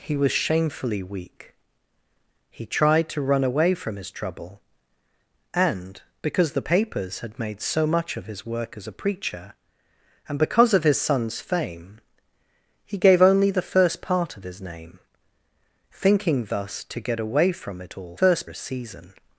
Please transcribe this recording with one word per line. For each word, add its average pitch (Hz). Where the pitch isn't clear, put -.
He 147
was 139
shamefully 143
weak. 92
He -
tried 156
to -
run 135
away 151
from 104
his 95
trouble, 92
and, 98
because 160
the 131
papers 156
had 110
made 107
so -
much 165
of 98
his 104
work 117
as 101
a 104
preacher, 98
and 143
because 214
of 160
his 143
son's 120
fame, 101
he 202
gave 180
only 196
the 185
first 185
part 180
of 95
his 92
name, 82
thinking 175
thus 101
to -
get 113
away 139
from 92
it -
all 90
first 185
a 78
season. 117